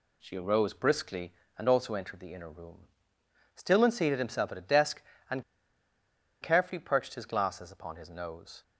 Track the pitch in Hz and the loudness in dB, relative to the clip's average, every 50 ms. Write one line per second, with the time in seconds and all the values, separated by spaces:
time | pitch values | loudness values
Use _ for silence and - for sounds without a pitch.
0 | _ _ _ _ - - 95 95 87 95 104 110 107 98 - - - 135 151 - | _ _ _ _ -16 -10 -10 -8 -2 2 2 2 2 0 -2 0 2 2 2 2
1 | - - 98 90 87 87 _ _ _ _ _ - 110 123 127 123 123 - 110 101 | -2 -8 -8 -8 -8 -8 _ _ _ _ _ -2 2 4 4 4 2 -2 -6 -6
2 | 92 - - 90 92 85 87 92 85 82 78 85 85 85 85 - 85 _ _ _ | -6 -8 -14 -14 -14 -12 -12 -12 -12 -14 -14 -14 -16 -16 -18 -20 -20 _ _ _
3 | _ _ _ _ _ _ _ _ _ _ _ - - - 180 208 233 240 233 - | _ _ _ _ _ _ _ _ _ _ _ -14 2 4 6 6 6 4 4 2
4 | 175 147 139 127 127 110 - - 104 92 92 92 87 - 143 147 151 147 - - | 0 2 2 0 -2 -4 -2 -2 -2 -2 -4 -12 -2 4 6 6 6 4 -2 -12
5 | _ - - _ _ _ 131 135 - _ _ _ _ _ _ _ _ _ _ _ | _ -20 -20 _ _ _ -8 -8 -8 _ _ _ _ _ _ _ _ _ _ _
6 | _ _ _ _ _ _ _ _ - - 160 180 180 - - 165 - - 139 131 | _ _ _ _ _ _ _ _ 0 2 2 2 2 0 -8 -10 -2 0 0 0
7 | - - - 123 107 - 113 107 98 95 - - 92 85 95 _ 95 85 80 82 | 0 -2 -12 -12 -8 -2 0 2 2 0 -2 -6 -16 -16 -16 _ -12 -12 -10 -10
8 | 82 85 85 85 87 85 80 85 - - - - _ _ _ | -14 -14 -10 -8 -8 -8 -10 -12 -16 -20 -20 -20 _ _ _